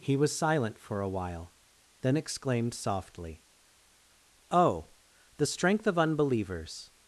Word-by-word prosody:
He 140 -1 +1
was 150 +1 +3
silent 150 -8 +1
for 105 - -6
a 100 - -2
while, 90 -2 -7 0.5
then 130 +3 +3
exclaimed 120 -6 -2
softly 90 -8 -6 1.1
Oh! - - +4 0.5
the 150 - +2
strength 180 +9 +2
of 180 -4 +2
unbelievers! 125 - 0
120 Hz, 120 wpm, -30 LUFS, 95-150 Hz, 1.1 s, Oh